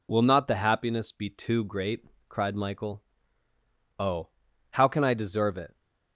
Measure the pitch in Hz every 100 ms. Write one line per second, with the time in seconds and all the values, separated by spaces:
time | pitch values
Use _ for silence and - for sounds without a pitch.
0 | - 117 123 139 131 101 107 110 117 117
1 | 107 - 104 - - 117 104 101 95 117
2 | - _ _ - 101 101 98 98 107 101
3 | _ _ _ _ _ _ _ _ _ -
4 | 98 87 - _ _ _ _ - 131 156
5 | 143 113 104 104 104 90 80 _ _ _
6 | _